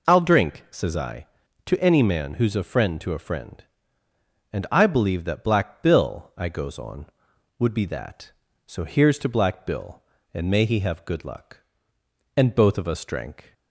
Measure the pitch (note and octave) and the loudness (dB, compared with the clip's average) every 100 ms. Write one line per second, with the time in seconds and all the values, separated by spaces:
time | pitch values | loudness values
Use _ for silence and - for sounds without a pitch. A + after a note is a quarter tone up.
0 | - F3+ E3+ D#3+ D#2+ - _ - F2+ D#2+ | 6 4 6 4 4 -4 _ -6 -4 -4
1 | B1+ A1+ - _ _ _ - F#3 F3+ E3 | -6 -10 -18 _ _ _ -2 2 4 4
2 | A2 E2+ C#2+ - A2+ G2+ F2+ B2+ G#2 D#2+ | 4 0 -4 -2 -2 -2 -2 0 0 -2
3 | - D#2 - D#2+ A#1 - _ _ _ _ | -6 -8 -6 -8 -8 -20 _ _ _ _
4 | _ _ _ _ _ G#2 F#2 D3+ G#3 C#3 | _ _ _ _ _ -8 -2 2 2 2
5 | G2+ F2+ E2 D2+ - G#2 - _ D#3+ D#3 | 0 -2 -4 -6 0 0 -2 _ 4 4
6 | C2+ G1+ - - F2 E2 C#2+ - A1+ B1 | 2 -8 -16 -8 -6 -6 -8 -10 -12 -14
7 | D#2 _ _ _ _ _ A#2+ G#2+ F#2+ C#2+ | -16 _ _ _ _ _ -2 0 -4 -6
8 | G#1 - - _ _ _ _ - E2 C3+ | -10 -18 -20 _ _ _ _ -10 -4 4
9 | D3 C#3 B2+ A#2 F#2+ - - C#2 G1+ - | 4 4 -2 0 0 -2 -8 -8 -8 -20
10 | _ _ _ F2 F2 G2+ A2 A2+ G2 E2 | _ _ _ -6 0 2 2 0 -2 -4
11 | - E2 - A1 _ - _ _ _ _ | -6 -8 -8 -14 _ -20 _ _ _ _
12 | _ _ _ - C3 A2+ G#2 G2 F2 D#2 | _ _ _ 0 2 4 4 4 -4 -6
13 | - C2 A#1 - _ _ _ | -6 -8 -8 -14 _ _ _